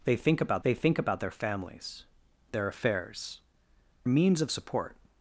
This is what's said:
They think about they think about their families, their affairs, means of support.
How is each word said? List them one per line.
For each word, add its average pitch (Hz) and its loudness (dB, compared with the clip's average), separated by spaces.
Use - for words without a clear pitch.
They 127 4
think 156 2
about 107 0
they 127 2
think 156 2
about 104 -2
their 95 -4
families, - -6
their 104 -2
affairs, - -4
means 160 4
of 139 -2
support. - -6